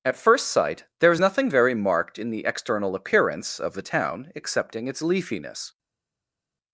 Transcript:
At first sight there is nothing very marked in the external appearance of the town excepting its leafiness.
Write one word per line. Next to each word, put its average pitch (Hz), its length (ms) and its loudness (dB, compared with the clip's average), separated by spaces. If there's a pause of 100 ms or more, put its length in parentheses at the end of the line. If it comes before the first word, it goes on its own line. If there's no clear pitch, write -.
At 131 140 -4
first 247 300 4
sight 80 380 0 (120)
there 170 140 6
is 165 100 0
nothing 196 320 0
very 127 240 4
marked 95 460 0
in 113 100 -6
the 110 160 -6
external 101 480 -2
appearance 95 680 0
of 87 140 -4
the 95 80 -8
town 123 560 -4
excepting 113 520 -6
its 131 120 -8
leafiness. 120 720 -4 (1000)